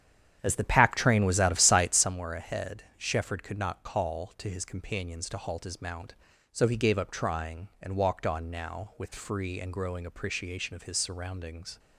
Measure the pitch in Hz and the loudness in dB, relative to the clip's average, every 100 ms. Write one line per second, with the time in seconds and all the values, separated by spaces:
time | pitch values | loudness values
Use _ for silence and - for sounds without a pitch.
0 | _ _ _ _ 101 - 104 - 117 - | _ _ _ _ -2 0 4 8 8 6
1 | 131 110 95 92 92 85 - 90 87 - | 4 6 6 6 4 6 8 8 6 2
2 | 98 92 85 82 - 104 95 104 - _ | 2 0 -6 -8 -6 -6 -6 -10 -16 _
3 | - 117 - 95 - 101 95 - - 107 | -2 -2 -2 -8 -6 -4 -4 -6 -4 -2
4 | 87 82 92 - 107 92 - 95 - 104 | -2 -4 -10 -10 -8 -8 -8 -8 -6 -6
5 | 87 82 87 - - 85 95 90 90 85 | -6 -8 -8 -8 -6 -6 -8 -10 -8 -10
6 | 101 - _ _ _ - 117 117 113 98 | -12 -18 _ _ _ 2 2 4 2 2
7 | 90 - 107 82 80 82 95 _ 92 95 | 0 -2 -2 -2 -4 -8 -14 _ -6 0
8 | 95 - 101 80 82 82 85 85 101 - | 0 0 -2 -2 -6 -8 -8 -8 -12 -10
9 | 95 - - 101 92 92 92 92 92 90 | -10 -10 -4 -2 -2 -4 -6 -4 -4 -4
10 | 87 - 98 - 87 92 - 90 - 87 | -8 -8 -6 -6 -6 -6 -8 -8 -6 -4
11 | - 90 90 95 85 85 87 - _ | -4 -6 -6 -8 -8 -12 -14 -18 _